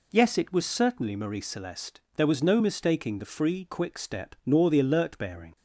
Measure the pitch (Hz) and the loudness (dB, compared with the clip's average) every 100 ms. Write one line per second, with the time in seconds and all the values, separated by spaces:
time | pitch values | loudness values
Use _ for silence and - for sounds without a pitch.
0 | _ 208 233 - - 180 - - 247 240 | _ 2 4 2 0 -2 -2 0 0 0
1 | 110 101 104 101 - 107 95 85 - _ | -6 -4 -4 -6 -8 -10 -10 -12 -14 _
2 | _ - 156 143 160 220 214 - 170 160 | _ 0 0 2 4 4 2 0 0 0
3 | 117 104 107 - 156 185 180 - 170 - | -2 -6 -8 -2 -2 -2 -8 -6 -6 -6
4 | - 98 - - - 151 175 151 131 160 | -10 -8 -10 -10 2 4 6 4 4 2
5 | 170 - 98 85 82 - | 0 -4 -8 -8 -16 -18